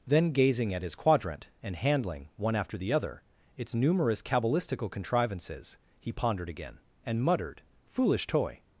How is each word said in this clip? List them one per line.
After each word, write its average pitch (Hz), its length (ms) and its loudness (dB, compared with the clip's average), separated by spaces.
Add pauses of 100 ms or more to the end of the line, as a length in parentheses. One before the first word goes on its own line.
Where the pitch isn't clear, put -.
Then 160 260 4
gazing 127 420 4
at 90 80 -2
his 90 140 -4
quadrant, 107 540 2 (120)
and 95 140 -6
handling, 92 600 -2
one 110 200 -2
after 104 220 -2
the 95 160 -2
other, 101 300 -2 (320)
its 120 200 -6
numerous 135 460 2
cabalistical 123 680 0
contrivances, 98 880 -4 (220)
he 113 120 -8
pondered 98 380 -2
again, 73 300 -12 (240)
and 113 180 -2
muttered: 127 400 -2 (240)
"Foolish 208 400 0
toy! 107 380 -2 (160)